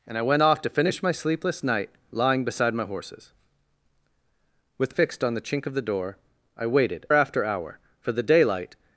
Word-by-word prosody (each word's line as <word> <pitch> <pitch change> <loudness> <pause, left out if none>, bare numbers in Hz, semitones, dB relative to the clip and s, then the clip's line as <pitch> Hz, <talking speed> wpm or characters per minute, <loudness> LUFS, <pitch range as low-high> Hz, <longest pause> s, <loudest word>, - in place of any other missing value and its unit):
And 115 - -7
I - - -1
went 145 +5 +3
off 155 0 +5
to - - -3
finish 165 +7 0
my 185 - +3
sleepless 160 +2 -3
night, 115 -7 -1 0.2
lying 130 +3 +2
beside 120 -1 0
my 115 -1 -3
horses. - - -11 1.5
With 130 0 -2
fixed 165 -2 0
on 120 -2 0
the 110 - -4
chink 145 0 -4
of 140 - -6
the 135 - -1
door, 95 -3 -4 0.4
I 115 - -4
waited, 125 0 +1
after 145 -7 +4
hour, 105 -3 -5 0.2
for 120 - -3
the 120 +1 -2
daylight.... 105 - +3
130 Hz, 185 wpm, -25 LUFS, 115-150 Hz, 1.5 s, off